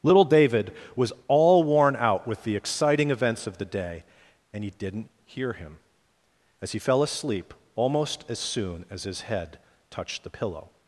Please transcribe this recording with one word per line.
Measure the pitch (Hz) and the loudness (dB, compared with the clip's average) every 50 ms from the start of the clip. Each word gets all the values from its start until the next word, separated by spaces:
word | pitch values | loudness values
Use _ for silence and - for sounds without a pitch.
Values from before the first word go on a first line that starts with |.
| - | 4
Little | 147 185 196 190 | 6 6 6 6
David | 135 151 156 151 127 117 110 101 - - - - - - | 8 6 6 6 6 4 0 -2 -2 -10 -18 -20 -10 -2
was | 123 127 110 - - _ | -2 -2 -2 -2 -12 _
all | - 139 151 160 170 185 180 160 | 2 4 4 6 6 6 6 4
worn | 147 147 151 143 139 139 | 4 4 4 4 4 2
out | 110 117 113 110 110 - | 2 2 2 2 0 -2
with | 120 107 - - | -6 -8 -6 -4
the | 113 104 | -4 -4
exciting | 101 - - - - 156 147 147 147 151 147 | -2 -4 -6 -4 0 2 2 2 2 0 -2
events | 135 110 127 117 113 - - | 0 0 0 -2 -2 -2 -8
of | 110 95 | -12 -8
the | - 101 | -10 -10
day, | 92 - 98 90 87 85 82 - _ _ _ _ _ _ _ _ _ - | -8 -6 -6 -6 -6 -10 -12 -16 _ _ _ _ _ _ _ _ _ -12
and | 104 104 | -10 -10
he | 101 | -10
didn't | - _ 104 95 95 110 110 _ _ _ _ | -10 _ -10 -8 -8 -10 -12 _ _ _ _
hear | _ - 127 131 123 113 | _ -10 -8 -8 -8 -8
him, | - 82 76 78 - _ _ _ _ _ _ _ _ _ _ _ _ _ _ _ _ | -10 -14 -18 -18 -20 _ _ _ _ _ _ _ _ _ _ _ _ _ _ _ _
as | 95 - | -12 -10
he | - 104 | -10 -6
fell | - 139 131 135 147 | -2 0 2 2 0
asleep | 147 - - - - 107 92 85 _ - _ _ _ _ | -2 -4 -8 -4 -4 -4 -4 -6 _ -20 _ _ _ _
almost | 110 120 131 147 151 151 147 - - - | -2 -2 0 0 -2 -4 -4 -8 -12 -10
as | - 117 - | -12 -10 -8
soon | - - - 127 101 92 85 82 87 _ | -8 -8 -6 -6 -6 -6 -8 -10 -12 _
as | 101 90 - | -14 -12 -10
his | 98 92 - | -10 -10 -12
head | - - 113 95 85 80 - - _ _ _ _ _ _ | -8 -6 -6 -6 -6 -10 -16 -20 _ _ _ _ _ _
touched | - - - - - - _ | -12 -12 -10 -10 -12 -14 _
the | |
pillow. | - - - 120 104 85 76 - - _ _ _ | -16 -10 -8 -8 -8 -8 -10 -16 -20 _ _ _